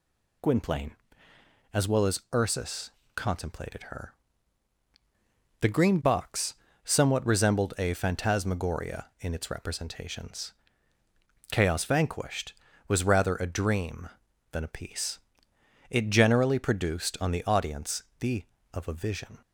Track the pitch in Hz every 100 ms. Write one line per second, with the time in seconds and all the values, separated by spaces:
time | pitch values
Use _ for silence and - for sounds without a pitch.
0 | _ _ _ _ 156 120 - 73 73 -
1 | _ _ - - _ _ _ 104 95 107
2 | 98 92 _ 120 110 - 120 - - _
3 | _ - - 85 78 - - - - -
4 | - _ _ _ _ _ _ _ _ _
5 | _ _ _ _ _ _ 110 107 185 185
6 | 143 98 - - - - _ _ - -
7 | 139 131 117 107 107 104 98 - 90 85
8 | 95 90 110 104 92 90 90 82 85 85
9 | - _ 90 82 - - - 87 82 -
10 | 85 - 87 - - _ _ _ _ _
11 | _ _ _ _ - - 98 80 - 143
12 | 156 - - - - - _ _ - 98
13 | 90 98 95 90 90 87 101 104 85 80
14 | 87 - _ _ _ 82 80 - - -
15 | - - _ _ _ _ _ _ - 123
16 | 107 104 110 120 131 135 131 101 87 82
17 | - - 92 87 101 104 82 73 76 -
18 | - _ 123 117 - _ _ 92 85 80
19 | 110 98 - 113 _